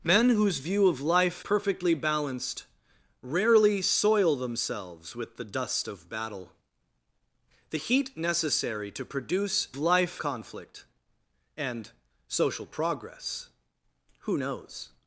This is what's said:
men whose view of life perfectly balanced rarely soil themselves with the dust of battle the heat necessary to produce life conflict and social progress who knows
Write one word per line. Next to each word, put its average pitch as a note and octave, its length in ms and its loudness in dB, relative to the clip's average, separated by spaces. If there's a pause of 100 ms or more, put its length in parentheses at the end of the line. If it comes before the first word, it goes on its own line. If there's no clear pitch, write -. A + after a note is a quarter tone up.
men G#3 260 6
whose G#3 280 4
view F#3+ 300 4
of D3+ 120 4
life E3+ 460 2
perfectly F#3+ 560 0
balanced D3 680 -4 (580)
rarely G#3 580 4
soil G3+ 540 4
themselves G#2+ 800 -6
with A#2 220 -8
the A#2 80 -8
dust A#2 420 -4
of F2+ 220 -10
battle G#2+ 420 -8 (1200)
the D#3 80 -4
heat C4+ 360 0
necessary C3+ 760 -4
to B2 140 -8
produce F3 720 -4
life F3 460 0
conflict A2+ 680 -8 (720)
and A#2+ 360 -6 (340)
social B2+ 400 0
progress - 840 -6 (720)
who F#3+ 140 0
knows C3 580 -6 (120)